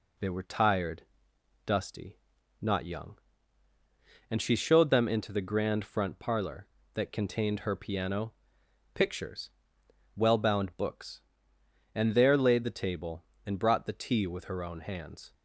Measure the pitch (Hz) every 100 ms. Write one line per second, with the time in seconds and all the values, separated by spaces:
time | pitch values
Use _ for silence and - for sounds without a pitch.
0 | _ _ 98 90 - - 107 95 85 82
1 | _ _ _ _ _ _ - 101 - -
2 | 95 - _ _ _ _ 107 95 85 80
3 | - - _ _ _ _ _ _ _ _
4 | _ - _ 110 - 117 - 160 156 127
5 | 117 110 - 101 92 104 107 107 - -
6 | 98 - - 113 90 71 - _ _ -
7 | 98 - 101 - 107 104 - 98 - 98
8 | 92 101 113 _ _ _ _ _ _ -
9 | 190 - - - - _ _ _ _ _
10 | _ - 110 113 107 101 98 - 101 -
11 | - - _ _ _ _ _ _ _ 113
12 | 113 110 131 143 127 120 120 - 98 87
13 | 82 82 _ _ - 95 113 113 - -
14 | - 117 92 90 - 92 87 82 90 92
15 | 78 80 - _